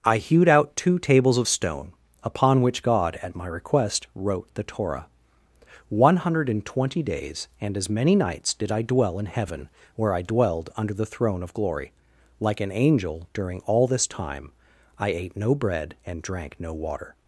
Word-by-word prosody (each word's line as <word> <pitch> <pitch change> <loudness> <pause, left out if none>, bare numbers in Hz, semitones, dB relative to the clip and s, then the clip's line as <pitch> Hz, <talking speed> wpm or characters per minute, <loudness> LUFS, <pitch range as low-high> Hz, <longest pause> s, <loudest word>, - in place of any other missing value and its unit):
I 115 0 +5
hewed 165 +10 +4
out 150 -2 +7
two 180 0 +2
tables 130 -6 +5
of 125 -2 +1
stone, - - -1 0.3
upon 130 0 +4
which 125 0 +1
God 110 -9 +1
at 90 - -9
my 90 +1 -10
request 85 0 0
wrote 95 -1 -4
the - - -6
Torah. - - -6 0.8
One 130 - +6
hundred 160 -7 0
and 105 -2 -2
twenty 135 +5 -2
days - - -6
and 100 -1 -4
as 95 - -3
many 125 - +3
nights 200 - +1
did 105 0 -6
I 110 +1 0
dwell 120 -6 +1
in 105 - -4
heaven, 90 - -6 0.2
where 110 -3 0
I 90 - -1
dwelled 100 -5 0
under 105 -1 -3
the 110 +2 -3
Throne 105 -5 -2
of 90 - -11
Glory; - - -4 0.5
like 105 -1 -1
an 100 -2 -4
angel 110 - +1
during 90 -3 -6
all 115 +5 +4
this 130 0 +2
time - - -9 0.5
I - - -1
ate 90 +2 -6
no 110 +7 +2
bread 100 - -3
and 85 -3 -10
drank 85 -6 -9
no 80 -2 -8
water. 80 0 -8
110 Hz, 185 wpm, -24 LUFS, 90-130 Hz, 0.8 s, out